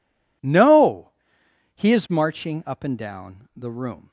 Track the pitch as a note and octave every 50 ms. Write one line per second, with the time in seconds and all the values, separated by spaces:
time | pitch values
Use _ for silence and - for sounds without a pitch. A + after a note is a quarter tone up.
0 | _ _ _ _ _ _ _ _ - C3+ D3 F3+ A3+ C#4+ D#4 D4+ C4+ D#3+ G#2+ F2
1 | - _ _ _ _ _ _ _ _ _ _ _ _ _ _ _ - G#3 A#3+ A3
2 | - - F3+ D#3+ D#3 D#3+ D#3 - - E3 D3+ D#3 - C#3 C3+ _ - C#3+ B2+ G#2+
3 | A2 G#2 G2+ F#2+ F#2 F#2+ G2 F#2+ B2 _ _ - A#2+ A#2+ A2+ B2 B2+ B2 G2+ D#2
4 | - _